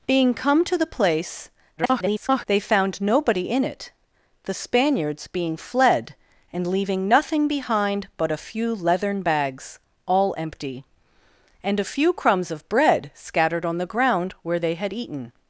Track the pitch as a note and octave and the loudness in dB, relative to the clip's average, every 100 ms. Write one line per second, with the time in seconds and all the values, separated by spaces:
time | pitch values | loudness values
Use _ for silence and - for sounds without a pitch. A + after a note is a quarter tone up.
0 | - C4+ B3+ A#3+ C#4+ D4 F4 F4 D#4+ - | 2 4 4 2 2 2 2 0 -2 2
1 | F#3+ D#3 F3 - - _ _ - - B3+ | 2 2 -4 -12 -18 _ _ -4 0 2
2 | F#3 G#3 - C4 - G#3 - G3+ F#3+ F3+ | 0 -2 0 -2 2 -2 2 2 2 0
3 | G3+ B3+ D4 F#3 F3+ B3+ F#3 - - _ | 2 2 2 0 0 -2 -2 -4 -16 _
4 | _ _ _ _ - F#3+ - B3+ C#4+ B3 | _ _ _ _ -8 -8 0 2 4 2
5 | D3+ D3+ - F3+ E3+ D#3+ - B3 C4 C3+ | 0 -4 -6 -4 -2 -4 -4 2 4 4
6 | A2+ - _ _ _ F3+ F3 F#3+ G3 F#3+ | -2 -18 _ _ _ -4 -2 0 0 -2
7 | F#3+ B3 - D#4 D4 C#4+ B3+ G#3+ G3+ G3+ | 4 2 4 0 0 -2 -2 0 0 -2
8 | F#3+ - D#3+ D#3 - G#3+ A#3 A3 F3 F3+ | -6 -4 -2 -2 -6 -4 -4 0 0 2
9 | G3+ G3+ E3+ D3+ C#3 C3 - - _ _ | 0 -2 0 0 -2 -6 -18 -20 _ _
10 | - F#3+ G3 - D#3+ - C#3+ C3 - _ | 0 2 2 -2 -8 -8 -10 -10 -14 _
11 | _ _ _ _ _ _ G3 G3+ G3 - | _ _ _ _ _ _ -2 -2 -2 0
12 | D#4 F4+ C4 F#3 F3+ D#3 _ A3+ D4+ C3+ | 0 2 2 2 -2 -8 _ 2 4 2
13 | D3 - - F3 D#3+ E3+ E3+ E3+ F3+ A3 | -2 -18 -6 0 0 0 -2 -4 -4 0
14 | C4 F#3+ F3+ - E3 E3+ E3 E3 G3 G#3 | 0 0 -2 -8 -4 -2 -2 -4 -6 -6
15 | A#3+ C#3+ A#2 _ | -8 -10 -12 _